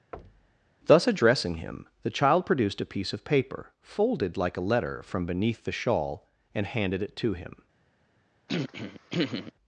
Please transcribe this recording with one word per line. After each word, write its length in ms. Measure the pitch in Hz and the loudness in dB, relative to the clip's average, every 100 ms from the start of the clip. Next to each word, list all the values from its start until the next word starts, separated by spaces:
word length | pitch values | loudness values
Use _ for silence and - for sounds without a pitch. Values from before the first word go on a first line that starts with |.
| _ - - _ _ _ _ _ - | _ -16 -16 _ _ _ _ _ 6
Thus 200 | 156 247 | 8 8
addressing 500 | 202 113 127 87 80 | 4 4 4 0 -6
him, 320 | 50 - - _ | -8 -12 -16 _
the 80 | 117 | -6
child 360 | - 139 170 - | 0 4 4 2
produced 340 | 135 104 - | 0 0 -2
a 60 | 101 | -6
piece 280 | - 92 | -6 -6
of 100 | 104 | -8
paper, 480 | - 147 - - - _ | 0 0 0 -10 -14 _
folded 540 | - - 226 190 95 90 | -10 0 0 2 -2 0
like 200 | 90 92 | -2 -2
a 120 | 92 | 0
letter, 340 | 120 73 65 | 0 0 -8
from 240 | - 98 87 | -6 -4 -2
beneath 380 | 90 113 110 | 0 0 -2
the 80 | - | -6
shawl, 540 | - 131 101 71 73 _ _ _ | -4 0 0 -2 -8 _ _ _
and 120 | 107 98 | -6 -4
handed 360 | 120 95 92 | -2 -2 -2
it 140 | 101 - | -6 -4
to 160 | 120 | -4
him. 280 | 85 - - _ _ _ _ _ _ _ _ - 180 135 - 101 95 _ - 156 113 95 _ | -4 -10 -18 _ _ _ _ _ _ _ _ -6 -4 -4 -8 -12 -14 _ -4 -2 -4 -10 _